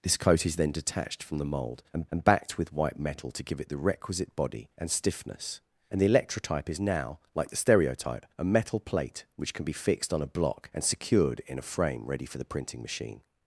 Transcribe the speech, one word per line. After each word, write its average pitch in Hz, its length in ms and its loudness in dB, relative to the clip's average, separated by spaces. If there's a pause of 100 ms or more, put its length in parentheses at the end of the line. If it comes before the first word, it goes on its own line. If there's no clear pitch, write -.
This - 140 2
coat 87 300 6
is 78 80 -2
then 78 160 2
detached - 500 -6
from - 160 -6
the 73 80 -2
mould 65 380 -4 (100)
and 82 180 -4
and 85 140 -4
backed - 340 6
with 82 160 -2
white 76 240 0
metal 71 320 -4
to - 140 -8
give 69 160 -6
it - 100 -8
the 73 80 -6
requisite 90 580 -2
body 60 420 -4
and 85 120 -6
stiffness - 720 -4 (280)
and 95 120 0
the 98 80 6
electrotype - 580 2
is 85 140 -4
now, 78 360 -2 (160)
like - 160 -2
the - 60 -12
stereotype, 67 720 4 (120)
a - 60 -4
metal 110 340 2
plate - 460 -4 (140)
which - 160 -6
can 80 100 -6
be 76 80 -2
fixed - 400 0
on 78 100 0
a 71 60 -2
block 78 460 -2
and 76 100 -4
secured 73 600 2
in 65 120 -8
a 64 40 -6
frame 64 440 -2
ready 64 200 -4
for - 120 -12
the 64 60 -6
printing - 380 -8
machine. 55 400 -10 (240)